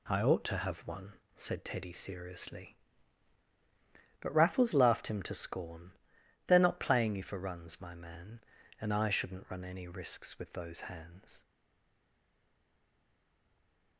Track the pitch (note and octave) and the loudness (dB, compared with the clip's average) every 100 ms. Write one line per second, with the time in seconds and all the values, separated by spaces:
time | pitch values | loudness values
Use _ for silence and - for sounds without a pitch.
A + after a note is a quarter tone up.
0 | - G2 A#2 F3+ - F#2 F#2 F2 - F#2 | 0 2 4 4 2 0 -2 -4 -8 -8
1 | G2 - _ - - F2 - G2 F#2 - | -10 -18 _ -10 -4 -4 -4 -6 -6 -6
2 | - F2+ F2+ F2 - G2 F#2 _ _ _ | -6 -8 -8 -8 -8 -10 -14 _ _ _
3 | _ _ _ _ _ _ _ _ _ - | _ _ _ _ _ _ _ _ _ -20
4 | _ _ - D3+ E3+ - A#3+ D3 B2 A2 | _ _ 0 4 4 4 4 8 6 6
5 | - G#2 - G2+ - F#2+ E2 E2 F2+ - | 0 -4 -4 -4 -4 -6 -6 -10 -14 -20
6 | _ _ _ _ - F3+ F3+ - - B2 | _ _ _ _ 6 8 8 2 2 4
7 | A2+ G2 - G2 F#2+ F2 E2+ - F2+ E2+ | 4 0 -4 -4 -4 -6 -10 -10 -10 -10
8 | E2+ E2 F#2+ A#2 _ - - - G#2+ G#2+ | -12 -10 -12 -14 _ -20 -20 -6 0 2
9 | G#2+ - F#2 F#2 - F#2 F#2 F#2 F2 F2+ | 2 0 -2 -8 -8 -8 -6 -8 -8 -6
10 | E2+ - - - F2 - E2+ E2 - F2 | -6 -6 -6 -8 -8 -6 -6 -8 -8 -10
11 | E2 F2+ - - _ _ _ _ _ _ | -10 -16 -18 -20 _ _ _ _ _ _
12 | _ _ _ _ _ _ _ _ _ _ | _ _ _ _ _ _ _ _ _ _
13 | _ _ _ _ _ _ _ _ _ | _ _ _ _ _ _ _ _ _